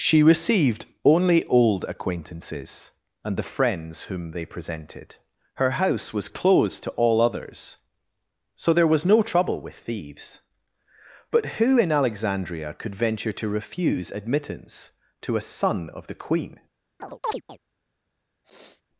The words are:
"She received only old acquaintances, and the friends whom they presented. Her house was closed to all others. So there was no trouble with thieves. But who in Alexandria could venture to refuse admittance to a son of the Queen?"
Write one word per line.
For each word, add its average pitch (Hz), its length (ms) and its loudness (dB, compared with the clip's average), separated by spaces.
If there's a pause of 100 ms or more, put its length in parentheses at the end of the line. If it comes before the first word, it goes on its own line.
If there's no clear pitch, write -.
"She 156 200 6
received 160 640 4 (180)
only 170 400 4
old 117 420 4
acquaintances, 82 1000 -6 (340)
and 101 140 -2
the - 140 -4
friends 85 540 -2
whom 87 260 -6
they 82 160 -6
presented. - 720 -10 (400)
Her 131 200 0
house 156 340 0
was 104 160 -2
closed 165 540 2
to - 160 -6
all 117 240 4
others. - 560 -4 (760)
So - 180 0
there 165 140 4
was 156 180 2
no 208 180 6
trouble 147 380 0
with 73 140 -12
thieves. 82 640 -10 (920)
But 151 280 0
who 254 180 4
in 185 140 4
Alexandria 98 840 0
could 101 200 -8
venture 110 380 -2
to 104 220 -4
refuse 107 580 -2
admittance 107 760 -6 (320)
to 117 120 -2
a 107 60 0
son 107 480 -2
of - 180 -14
the - 120 -10
Queen?" 156 420 -4 (2500)